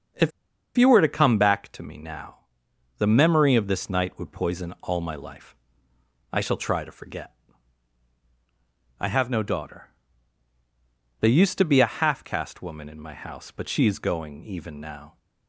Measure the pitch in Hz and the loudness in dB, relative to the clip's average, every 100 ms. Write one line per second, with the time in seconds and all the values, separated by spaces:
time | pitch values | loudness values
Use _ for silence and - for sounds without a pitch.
0 | _ - 160 _ _ _ _ - 254 233 | _ 0 0 _ _ _ _ 4 6 6
1 | 156 - 139 110 101 101 - - 85 76 | 4 2 2 6 4 2 -4 -16 -14 -12
2 | 80 76 76 - _ _ _ _ _ _ | -12 -12 -14 -20 _ _ _ _ _ _
3 | 107 113 165 160 143 123 98 95 - 92 | 4 6 6 4 4 4 2 -4 -2 -2
4 | 90 - 87 - 90 87 87 92 - 90 | -2 -6 -12 -4 -4 -2 -8 -10 -4 -4
5 | 82 76 71 76 - _ _ _ _ _ | -4 -8 -12 -16 -20 _ _ _ _ _
6 | _ _ _ 104 - 98 - 87 73 - | _ _ _ -4 -2 -4 -2 -4 -4 -16
7 | - 87 - _ _ _ _ _ _ _ | -12 -12 -12 _ _ _ _ _ _ _
8 | _ _ _ _ _ _ _ _ _ _ | _ _ _ _ _ _ _ _ _ _
9 | 101 131 123 117 104 87 71 - - _ | -2 -2 0 -2 0 -4 -4 -18 -20 _
10 | _ _ _ _ _ _ _ _ _ _ | _ _ _ _ _ _ _ _ _ _
11 | _ _ 113 135 190 - 165 135 117 - | _ _ 4 4 4 2 2 4 4 2
12 | 156 139 - 82 76 - 87 78 110 92 | -2 -2 -6 -6 -6 -10 -12 -10 -12 -12
13 | 78 73 - 139 - - - - 117 98 | -14 -14 -14 -14 -14 -12 -6 0 0 0
14 | 98 85 78 73 - 92 78 73 76 73 | -4 -4 -6 -12 -10 -10 -8 -12 -12 -12
15 | 76 _ _ _ | -18 _ _ _